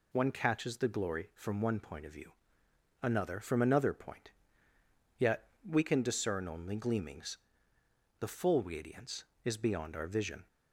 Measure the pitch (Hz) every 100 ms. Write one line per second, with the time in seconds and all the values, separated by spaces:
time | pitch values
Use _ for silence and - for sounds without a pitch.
0 | _ 127 131 - 131 113 123 117 123 104
1 | 90 80 - _ - 101 113 107 - 78
2 | 76 73 - _ _ _ _ _ _ _
3 | 123 113 90 92 - 123 123 143 131 -
4 | - - - _ _ _ _ _ _ _
5 | _ _ 120 - - _ 196 160 156 143
6 | 120 - 113 98 90 82 85 107 120 113
7 | 76 71 - - _ _ _ _ _ _
8 | _ _ 113 - 180 156 90 78 78 -
9 | 123 - - _ 127 107 113 92 78 80
10 | 80 107 98 - - _ _